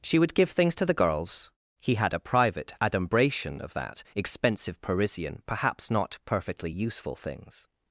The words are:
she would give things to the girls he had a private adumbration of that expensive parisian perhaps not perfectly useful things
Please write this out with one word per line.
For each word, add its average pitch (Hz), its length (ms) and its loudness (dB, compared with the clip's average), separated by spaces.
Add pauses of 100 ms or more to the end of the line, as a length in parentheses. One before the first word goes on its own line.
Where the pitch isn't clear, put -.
she - 160 4
would 165 140 4
give 185 160 4
things 170 260 2
to 190 100 0
the 170 80 2
girls 82 580 0 (300)
he 127 140 0
had 107 180 2
a 85 80 -4
private 117 600 0
adumbration 101 800 0
of - 140 -10
that - 280 -8 (120)
expensive - 680 0
parisian 92 680 -2
perhaps - 440 -4
not 107 340 -2
perfectly 90 460 -4
useful 90 460 -6
things - 540 -12 (220)